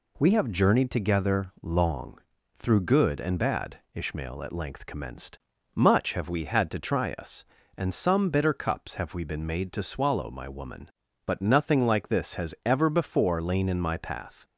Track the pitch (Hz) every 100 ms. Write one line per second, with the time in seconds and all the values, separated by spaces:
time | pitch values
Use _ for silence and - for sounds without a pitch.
0 | _ - 151 220 139 87 95 117 131 123
1 | 101 101 95 98 95 - 80 85 85 69
2 | 62 - _ _ _ _ - 107 87 143
3 | 107 71 78 90 127 95 - - _ 80
4 | - 78 65 67 71 85 73 65 - 76
5 | 65 58 - - _ _ _ - 156 233
6 | - 92 78 85 78 113 87 80 - 139
7 | 104 - - - - _ _ - 92 -
8 | 170 196 196 143 156 - - - - -
9 | 82 90 78 78 80 82 92 - 95 -
10 | 143 113 58 64 135 67 65 50 85 _
11 | _ _ - 90 98 135 - 143 120 107
12 | - 101 - - 85 - 113 131 156 160
13 | - 139 95 85 85 95 95 90 85 82
14 | - 62 - - _